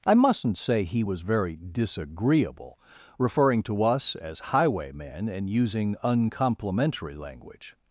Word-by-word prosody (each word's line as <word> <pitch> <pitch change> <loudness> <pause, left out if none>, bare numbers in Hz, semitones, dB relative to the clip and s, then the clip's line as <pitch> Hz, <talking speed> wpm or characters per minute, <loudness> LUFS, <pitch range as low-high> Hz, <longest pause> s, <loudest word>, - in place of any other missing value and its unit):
I 200 - +7
mustn't 220 - +4
say 110 +2 +1
he 110 +6 -2
was 95 -5 -3
very 95 -5 -1
disagreeable, 95 - -1 0.4
referring 125 -2 +3
to 105 0 -2
us 120 +4 +2
as 80 -1 -11
highwaymen 75 +9 0
and 95 -2 -6
using 110 -2 0
uncomplimentary 115 - 0
language. 70 -4 -15
110 Hz, 120 wpm, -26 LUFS, 85-120 Hz, 0.4 s, I